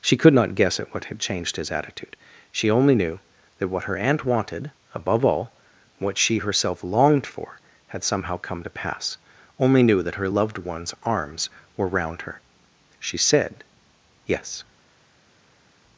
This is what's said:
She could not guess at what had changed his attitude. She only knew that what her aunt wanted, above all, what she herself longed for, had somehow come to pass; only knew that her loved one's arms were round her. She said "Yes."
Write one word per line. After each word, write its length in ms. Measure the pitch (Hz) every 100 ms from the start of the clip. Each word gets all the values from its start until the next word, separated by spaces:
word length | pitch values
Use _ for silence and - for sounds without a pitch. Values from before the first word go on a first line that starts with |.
She 160 | - 127
could 160 | 160
not 220 | 131 95
guess 240 | 98 92 -
at 120 | 101
what 120 | 95
had 140 | - 110
changed 360 | - 95 82
his 160 | - 78
attitude. 440 | 78 73 - - - - - _
She 180 | - 110
only 260 | 113 139
knew 240 | 120 85 85 _ _ _ _
that 100 | 92
what 140 | 92
her 120 | -
aunt 300 | 92 113 151
wanted, 460 | 127 117 101 82 143 _ _
above 280 | - 90 113
all, 300 | 131 76 113 _ _ _ _ _
what 180 | 98 98
she 220 | - 110
herself 440 | 101 - 101 87
longed 440 | 90 107 143 143 -
for, 340 | - - - _ _ _
had 160 | 95
somehow 340 | - 98 87 90
come 260 | - 87
to 80 | 82
pass; 480 | - 90 - - - _ _ _ -
only 240 | 131 131
knew 180 | 120 98
that 120 | 85
her 140 | 92 95
loved 320 | 101 107 101
one's 340 | 87 82 87 -
arms 440 | 117 107 73 80 - - _ -
were 100 | 95
round 340 | 92 82 82
her. 200 | - - _ _ _ _ _ _
She 160 | - -
said 480 | - 147 98 - - _ _ _ _ _ -
"Yes." 380 | 85 - - - _ _ _ _ _ _ _ _ _ _ _ _